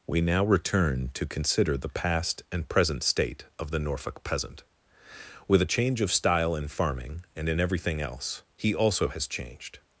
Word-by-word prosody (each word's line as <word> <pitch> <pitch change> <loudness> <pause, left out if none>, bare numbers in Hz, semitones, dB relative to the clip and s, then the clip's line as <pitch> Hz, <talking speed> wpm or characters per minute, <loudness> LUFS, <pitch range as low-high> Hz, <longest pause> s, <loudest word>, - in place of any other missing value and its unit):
We 85 - +1
now 85 +3 +3
return 85 -10 +2
to - - -3
consider 70 - +1
the 65 - -7
past 85 -1 -1
and 85 -2 -4
present - - +2
state - - +1
of 80 -2 -7
the 80 - 0
Norfolk 75 -2 -5
peasant. - - -4 0.8
With 95 -2 +6
a 90 - 0
change 125 -1 +2
of 100 -4 +1
style 85 -2 +3
in 75 -1 -5
farming, 75 -1 -4
and 80 0 -5
in 80 +1 +1
everything 90 -3 0
else, 65 -4 -5
he 110 -1 +1
also 110 -4 +2
has - - -3
changed. - - -9
85 Hz, 175 wpm, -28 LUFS, 75-95 Hz, 0.8 s, With